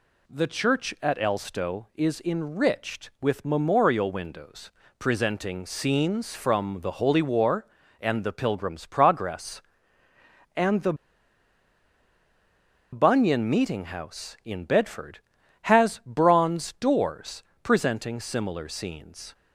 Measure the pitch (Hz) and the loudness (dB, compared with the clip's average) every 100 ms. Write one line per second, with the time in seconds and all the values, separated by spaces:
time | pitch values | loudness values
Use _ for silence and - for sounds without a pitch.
0 | _ _ _ 139 160 - 220 262 - - | _ _ _ -4 -4 0 0 0 -4 -2
1 | 147 135 107 101 - 101 87 95 110 - | -2 0 0 0 -4 -4 -4 -4 -10 -2
2 | 156 151 170 170 151 165 285 - - - | -2 -2 -4 -4 -4 0 0 0 -8 -14
3 | - _ 135 135 143 151 151 220 202 113 | -18 _ -2 -2 -2 0 2 4 4 2
4 | 98 92 85 78 73 - - _ _ _ | 0 -2 -8 -12 -18 -20 -20 _ _ _
5 | 131 113 110 104 101 92 90 - 135 139 | -2 0 0 -2 -6 -8 -10 -6 0 0
6 | 160 214 226 - 127 107 98 95 95 - | 0 -2 -6 -6 0 0 0 -4 -6 0
7 | 127 156 147 117 113 185 - _ _ _ | 2 2 2 2 2 0 -6 _ _ _
8 | 110 113 101 - 120 104 95 82 - - | -4 -2 -4 -2 -2 -2 -4 -8 -8 4
9 | 147 165 92 82 - - _ _ _ _ | 4 4 -6 -8 -14 -16 _ _ _ _
10 | _ _ _ _ _ - 185 208 185 151 | _ _ _ _ _ -2 0 0 0 -4
11 | _ _ _ _ _ _ _ _ _ _ | _ _ _ _ _ _ _ _ _ _
12 | _ _ _ _ _ _ _ _ _ 120 | _ _ _ _ _ _ _ _ _ 4
13 | 156 269 214 131 110 175 254 104 85 90 | 4 6 4 4 2 2 0 -4 -6 -10
14 | 78 - - - 117 95 87 175 220 - | -10 -14 -16 -16 -8 -8 2 2 2 -10
15 | - - _ _ _ _ - 220 226 - | -14 -18 _ _ _ _ 4 6 6 -2
16 | 127 120 170 170 165 170 - - 247 262 | -8 4 6 6 4 -2 -8 -2 0 2
17 | 90 73 - - _ _ - 123 135 110 | 0 -4 -14 -16 _ _ 2 2 2 -2
18 | 120 117 - 123 101 85 78 - 98 78 | -6 -8 -4 -4 -4 -6 -8 -8 -8 -10
19 | 82 82 - - _ | -16 -18 -20 -20 _